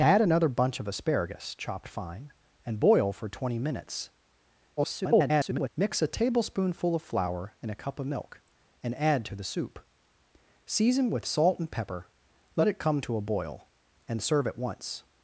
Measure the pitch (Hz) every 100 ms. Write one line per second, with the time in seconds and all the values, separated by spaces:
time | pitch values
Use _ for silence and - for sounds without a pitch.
0 | 147 202 202 165 160 127 127 - 104 -
1 | - 131 87 - - - - 95 - -
2 | 87 92 143 _ _ _ - 107 156 175
3 | 101 98 110 - 127 117 139 117 - -
4 | - _ _ _ _ _ _ - 147 -
5 | - 220 135 151 - 139 131 - 165 -
6 | 147 - 240 240 214 - 185 170 175 165
7 | - 107 90 90 95 _ 113 101 - 143
8 | 135 139 - - _ _ _ _ 120 117
9 | 151 139 110 98 98 - 135 - _ _
10 | _ _ _ _ _ _ - - 226 254
11 | 254 127 - - 165 185 160 - 101 90
12 | - _ _ _ _ - 214 208 156 147
13 | - 113 104 101 80 64 _ _ _ _
14 | - 117 - 151 123 - 123 95 - -
15 | _ _